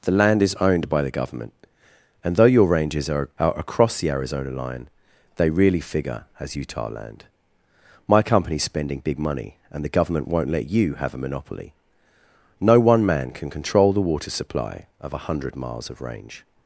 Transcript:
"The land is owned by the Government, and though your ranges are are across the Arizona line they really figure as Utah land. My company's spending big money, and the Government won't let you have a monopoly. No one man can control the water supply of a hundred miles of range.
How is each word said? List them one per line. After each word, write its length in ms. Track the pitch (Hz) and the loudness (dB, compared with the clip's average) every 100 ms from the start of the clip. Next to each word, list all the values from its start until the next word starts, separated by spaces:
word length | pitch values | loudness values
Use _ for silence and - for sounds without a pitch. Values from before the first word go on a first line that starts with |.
"The 80 | - | 2
land 300 | 95 104 107 | 4 4 4
is 140 | 98 | 2
owned 340 | - 95 90 76 | 2 2 2 0
by 140 | 76 | -2
the 80 | 69 | -2
Government, 420 | 65 64 62 55 _ _ _ _ _ _ _ | -4 -6 -8 -12 _ _ _ _ _ _ _
and 140 | 87 87 | -2 6
though 200 | 117 123 | 6 8
your 120 | 92 | 6
ranges 400 | 82 78 78 71 | 4 0 -4 -4
are 200 | 73 69 - | -4 -4 -2
are 220 | 80 76 | -2 -2
across 400 | - - 113 - | -8 2 2 2
the 100 | 80 | -4
Arizona 400 | 69 65 71 67 | -4 -4 -6 -6
line 400 | 65 64 62 62 _ _ _ _ | -8 -8 -10 -14 _ _ _ _
they 140 | - 82 | 0 0
really 320 | 80 98 87 | 4 4 2
figure 420 | - 80 67 55 - - | -4 -6 -6 -10 -14 -14
as 160 | 71 | -10
Utah 380 | 71 67 - 55 | -10 -8 -8 -8
land. 340 | 55 55 53 - _ _ _ _ _ _ _ - | -10 -14 -18 -20 _ _ _ _ _ _ _ 4
My 140 | 104 | 4
company's 420 | 104 110 - 76 | 6 2 2 -4
spending 360 | - 76 71 67 | -4 -4 -6 -4
big 200 | 76 71 | -4 -4
money, 380 | 76 69 50 _ _ | -4 -4 -8 _ _
and 120 | 76 | -8
the 140 | 73 85 | 0 2
Government 320 | 82 82 65 | 2 0 -2
won't 220 | 82 67 | -2 0
let 160 | 80 65 | -4 -2
you 280 | 107 90 | 0 0
have 200 | 69 65 | -2 -6
a 80 | 64 | -6
monopoly. 500 | 65 69 - 50 - _ _ _ _ _ _ _ _ _ | -8 -8 -10 -14 -14 _ _ _ _ _ _ _ _ _
No 180 | 101 120 | 6 6
one 280 | 117 117 101 | 6 4 4
man 240 | 76 64 | 0 -4
can 180 | - 71 | -8 -10
control 440 | 73 76 104 98 | -8 0 4 4
the 120 | 98 90 | 2 0
water 220 | 78 - | -2 -4
supply 560 | - - 69 55 50 - _ | -10 -6 -6 -6 -12 -18 _
of 140 | 69 | -10
a 100 | - | -10
hundred 320 | - 78 65 64 | -6 -6 -6 -8
miles 320 | 62 60 - | -10 -10 -12
of 140 | 64 | -12
range. 420 | 62 55 55 - _ _ | -12 -12 -16 -20 _ _